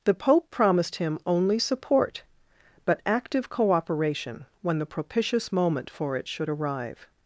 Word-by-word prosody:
The 200 - +6
pope 300 - +4
promised 180 -7 +3
him 155 -3 -3
only 185 +5 +2
support, 265 +3 +1 0.6
but - - +2
active 250 +4 0
cooperation 155 - 0 0.2
when 170 -3 -1
the 155 - -2
propitious 225 - -2
moment 175 -7 0
for 145 -4 -4
it 130 - -5
should 155 -1 -4
arrive. 145 -6 -5
175 Hz, 140 wpm, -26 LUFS, 155-230 Hz, 0.6 s, The